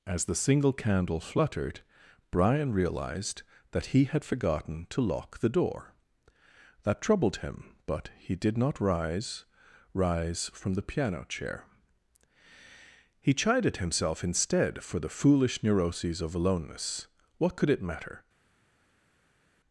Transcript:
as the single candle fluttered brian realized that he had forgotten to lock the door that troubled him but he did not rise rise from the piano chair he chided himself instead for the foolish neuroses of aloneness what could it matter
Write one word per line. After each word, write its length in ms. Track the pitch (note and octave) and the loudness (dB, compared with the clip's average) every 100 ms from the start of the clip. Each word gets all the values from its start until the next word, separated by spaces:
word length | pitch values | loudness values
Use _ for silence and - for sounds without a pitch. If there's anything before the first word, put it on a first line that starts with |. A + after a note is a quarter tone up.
as 200 | - F2 | -4 -4
the 100 | - | -2
single 380 | F2 - C#3+ C#3 | 0 4 4 4
candle 460 | B2+ A2 F#2+ F2 E2 | 2 0 2 2 -4
fluttered 640 | - - D#3 - C2+ - - _ - - _ | -2 -2 0 -2 -6 -8 -18 _ -20 -20 _
brian 420 | F2+ F#2+ C#3+ C#3+ | 2 4 4 2
realized 720 | G2 F2 C#2+ C2 E2+ G#2 - - - _ | 2 2 0 -4 -6 -8 -10 -16 -20 _
that 160 | F2+ - | -4 2
he 180 | C3 | 4
had 200 | C#3 D3+ | 4 0
forgotten 640 | - C3 F#2+ D#2 - D#2+ F2 | -2 -2 0 -2 -4 -10 -6
to 120 | - | -2
lock 380 | A2+ C2 - - | 0 -2 -6 -2
the 100 | A#2 | 0
door 440 | E3 C3+ - - _ _ _ _ _ _ - - _ | 2 0 -4 -14 _ _ _ _ _ _ -20 -20 _
that 180 | G#2 G2+ | -2 -2
troubled 360 | - G#3 A#2 - | 2 4 4 0
him 380 | D2 - - - | -8 -10 -16 -14
but 240 | - D#2 - - | -4 -4 -6 -16
he 180 | - | -6
did 220 | F2+ G#2+ A2+ | 0 0 2
not 240 | - - | -2 0
rise 640 | G2 E2+ D#2+ F2 B2 - - _ - - _ | 0 2 0 -4 -6 -12 -16 _ -20 -20 _
rise 560 | F#2+ F2+ E2+ E2 E2+ - | 0 2 2 0 -4 -8
from 220 | - G2 | -6 -4
the 60 | F#2+ | -2
piano 440 | - - B2+ D#2+ B1 | -4 -4 -2 -4 -8
chair 380 | - A1+ G1+ - _ _ _ _ _ _ _ - - - - - - _ _ | -8 -8 -8 -14 _ _ _ _ _ _ _ -20 -20 -20 -20 -20 -20 _ _
he 140 | - | 0
chided 440 | C3+ G#3+ B3+ F#3 - | 2 2 2 2 0
himself 460 | F2 - F2 D#2+ | -2 0 -2 -2
instead 580 | F2+ F2 - F3+ G2+ - | -2 0 0 2 0 -2
for 200 | - F2+ | -6 -4
the 80 | D2 | -4
foolish 540 | - C#3 C#3+ B2 - | 2 6 6 4 2
neuroses 580 | A2 G2+ F2 - F2 E2 | 2 4 2 -2 -4 -4
of 120 | E2+ | -4
aloneness 760 | F2 F2+ F#2 D2+ - - - - _ _ _ | 0 2 0 -4 -10 -8 -8 -12 _ _ _
what 180 | F3 - | -4 0
could 120 | D3+ | 0
it 120 | C3+ | 2
matter 420 | F2+ - - - _ _ _ _ _ _ _ _ _ _ _ _ _ _ _ | -2 -8 -10 -16 _ _ _ _ _ _ _ _ _ _ _ _ _ _ _